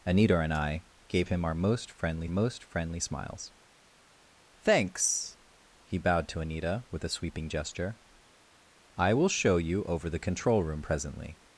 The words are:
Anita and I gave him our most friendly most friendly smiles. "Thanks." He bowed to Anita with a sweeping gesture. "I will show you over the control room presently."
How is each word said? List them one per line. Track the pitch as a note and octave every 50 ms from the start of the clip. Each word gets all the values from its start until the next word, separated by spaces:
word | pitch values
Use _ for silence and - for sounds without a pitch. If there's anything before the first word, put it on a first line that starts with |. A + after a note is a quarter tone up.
| _
Anita | F2+ F2+ G2 A2+ G2+ F#2 E2
and | D#2+ D#2+ D#2
I | D2+ D2+ D2 D#2 D#2+ - - - - -
gave | - - F2+ F2+ -
him | F#2 F2 E2+
our | E2 D#2+
most | E2 F2+ G2+ A#2 A#2+ - -
friendly | - - - E2 D#2+ D#2+ D#2+
most | E2 F2 F#2+ A2 B2 - - -
friendly | - - E2+ E2 E2 E2 F2
smiles. | - - C#2+ C2+ - - - - - - - - - - _ _ _ _ _ _ _ _ - - - - - _ - _ - -
"Thanks." | - G#3+ G#3+ D#3+ G2+ F#2 - - - - - - - - - - - - - - - - - - -
He | - - F2+
bowed | D#2+ F2+ F2 E2+ D#2 -
to | - E2+
Anita | D#2+ D#2+ D#2+ D#2+ D#2+ E2 F#2+ A#2+ A#2+ -
with | - D#2+ -
a | E2
sweeping | - - - E2 - D#2 D#2+ D#2
gesture. | - D#2 - - - - F2 G2 A2 - - - - - - - - _ _ _ - - _ - _ _ _ _ -
"I | - F2 F#2+
will | A2 C3 E3+ G3+
show | - - - G#2+ F#2 F2
you | E2+ D#2+ F2 G2+ -
over | - F2 D#2+ - E2+
the | D#2+ E2
control | - F#2+ F#2 - - B2+ A#2 G#2+ F2
room | D#2 D#2 D2+
presently." | D2+ - D#2+ D2+ D2 C#2+ - - - - D#2+ - - - -